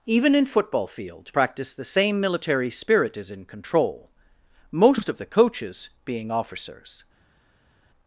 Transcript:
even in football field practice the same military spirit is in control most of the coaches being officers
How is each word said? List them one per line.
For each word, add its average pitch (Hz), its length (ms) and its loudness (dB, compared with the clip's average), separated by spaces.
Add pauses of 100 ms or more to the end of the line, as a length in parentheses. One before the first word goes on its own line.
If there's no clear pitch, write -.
even 240 260 4
in 285 140 4
football 139 400 0
field 87 440 -14
practice 131 420 0
the 131 100 -10
same 202 360 0
military 160 500 0
spirit 143 480 2
is 98 140 -12
in 95 140 -14
control 107 640 -2 (580)
most 220 400 4
of 131 80 -8
the 101 80 -10
coaches - 640 0 (160)
being 113 240 -6
officers - 720 -8 (1040)